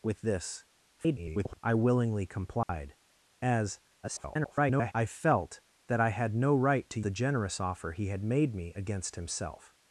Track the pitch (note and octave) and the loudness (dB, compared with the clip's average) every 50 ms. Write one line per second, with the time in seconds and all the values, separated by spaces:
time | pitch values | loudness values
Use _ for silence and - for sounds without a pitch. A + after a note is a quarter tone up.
0 | - A2+ G2+ - - A2+ G2+ F2 - - - - - _ _ _ _ _ _ _ | -2 -2 -4 0 0 0 0 0 -2 -6 -12 -12 -16 _ _ _ _ _ _ _
1 | - E3 D3 B2 E2+ D#2+ E2 G#2 F#2+ - - _ - A2+ A#2 A2+ A2 B2 B2 B2 | 0 0 0 0 -6 -2 -2 -2 -2 -2 -6 _ 0 2 4 4 6 6 6 4
2 | A#2+ A#2 G#2+ G#2 F#2+ - - G#2 F#2 - - A#2+ A2+ - F2 D#2 C#2+ C#2+ - _ | 4 2 2 0 -2 -2 -4 -6 -6 -4 -2 -2 -2 -2 -2 -6 -6 -10 -16 _
3 | _ _ _ _ _ _ _ _ B2 B2+ B2 A2+ G#2+ G2 - - _ _ _ _ | _ _ _ _ _ _ _ _ 0 2 2 2 2 0 -4 -10 _ _ _ _
4 | - B2+ - - - - - D#3 D3+ - - - D3 C3+ B2+ C#3 B2 G2+ - A#2 | -10 -10 -8 -8 -10 -6 -2 -2 -2 -2 2 2 2 4 4 2 0 0 0 0
5 | A#2 - - - - E3 C#3 G2+ D#2+ - - - _ _ _ _ _ - B2 A2+ | 0 0 -2 0 2 4 4 4 2 -4 -10 -20 _ _ _ _ _ -2 2 2
6 | A2+ A2+ G2 A#2 A#2+ A2 G#2+ A#2 C3 C#3+ D3 C3 B2+ C#3 C#3+ B2+ - _ - A2+ | 2 2 2 0 -2 0 0 2 2 4 4 4 4 4 2 2 0 _ -6 -2
7 | G#2 G#2 F#2+ G2 B2 C#3 C#3+ B2 G#2 F#2 - - G2 F#2 F#2 - - E2 E2 F#2+ | -2 -2 0 0 0 0 2 0 0 -2 -2 -2 -2 -4 -4 -4 -6 -8 -4 -4
8 | G#2 F#2+ G2+ F#2+ G2+ A2 A#2+ C#3+ D#3 C3+ A2 F#2+ E2+ E2+ - G2 G2 G2 G2+ F#2+ | -4 -4 -4 -4 -2 0 2 2 2 2 0 -6 -8 -6 -8 -6 -4 -4 -4 -4
9 | F2 - - - F2 D#2+ - - G2+ D#2 - - - - _ _ _ _ | -4 -6 -8 -8 -8 -6 -6 -6 -6 -6 -8 -12 -18 -20 _ _ _ _